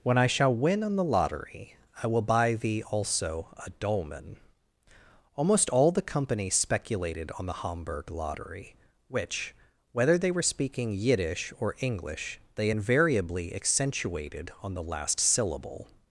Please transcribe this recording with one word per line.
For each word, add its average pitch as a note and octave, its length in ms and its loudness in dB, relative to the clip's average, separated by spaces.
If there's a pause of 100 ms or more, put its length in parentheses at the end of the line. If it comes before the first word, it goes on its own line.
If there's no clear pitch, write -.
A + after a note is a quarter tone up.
"When B2 140 4
I B2 100 8
shall C3 260 4
win E3 300 2
on G#3 120 -2
the F#3+ 80 2
lottery, G2 720 0 (260)
I A#2+ 60 -2
will A2+ 160 2
buy A#2 320 4
thee A2 260 -2
also F2 720 -2 (120)
a - 40 -10
dolman." G2 680 -4 (960)
Almost F#3+ 340 4
all C3+ 240 6
the F#3 100 0
company A#2 480 -2
speculated F2 880 -2
on F#2 100 -6
the F2 60 -4
Hamburg E2 560 -6
lottery, E2 680 -8 (320)
which, - 460 -6 (360)
whether C3+ 260 4
they F3+ 140 2
were F3 120 -2
speaking B2 500 -2
Yiddish F#2+ 680 0
or G2+ 220 -2
English, F2+ 580 -6 (160)
they G#2+ 160 2
invariably G#2+ 840 2
accentuated E2+ 960 -2 (100)
on F#2+ 140 -6
the F2 80 -4
last D#2 360 -2
syllable. - 680 0 (240)